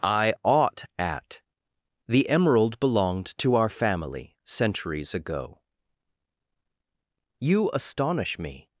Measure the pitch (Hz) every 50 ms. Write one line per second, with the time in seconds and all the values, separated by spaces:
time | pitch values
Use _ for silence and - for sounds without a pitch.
0 | - 95 104 107 110 110 - _ - 101 135 156 143 - _ - - - _ -
1 | 90 85 76 65 _ _ - - _ _ _ _ _ _ _ _ _ _ _ _
2 | _ - 113 135 131 - 143 170 185 165 127 113 110 113 113 _ 139 135 117 104
3 | 95 92 90 95 92 - - - - 131 123 113 113 107 - - 117 107 95 87
4 | 80 69 69 65 - - _ _ _ - - - 117 107 98 - - 87 78 76
5 | 73 - - 90 80 - 80 71 64 - - _ _ _ _ _ _ _ _ _
6 | _ _ _ _ _ _ _ _ _ _ _ _ _ _ _ _ _ _ _ _
7 | _ _ _ _ _ _ _ _ 120 151 185 208 214 - - - - - - -
8 | 135 151 175 151 95 - - - 85 73 135 135 - _ _ _